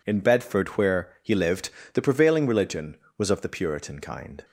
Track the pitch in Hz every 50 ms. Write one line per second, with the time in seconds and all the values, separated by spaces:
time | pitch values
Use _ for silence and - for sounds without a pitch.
0 | _ - 104 101 92 120 120 123 - - - 98 92 - - - 101 95 95 90
1 | 85 - - _ _ - 110 95 87 82 92 95 - - - - - - _ -
2 | - 143 127 131 156 160 160 156 147 127 113 104 95 - - 82 76 76 78 _
3 | _ _ _ - 104 95 98 - - - - - 92 80 76 73 - - 73 71
4 | - - 62 64 65 - - 69 - _